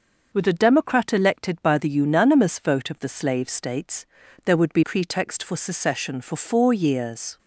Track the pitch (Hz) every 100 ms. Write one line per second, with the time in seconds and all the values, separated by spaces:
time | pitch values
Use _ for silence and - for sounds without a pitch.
0 | _ _ _ 202 190 175 220 285 - 254
1 | - 208 190 - - 175 156 151 160 143
2 | 143 160 240 302 180 - - 139 - 151
3 | 135 - 147 127 131 - 131 127 - -
4 | - _ - - - 170 165 170 156 196
5 | 180 185 - - - 175 - 170 160 131
6 | - 131 - - - 233 247 226 160 131
7 | 120 113 - -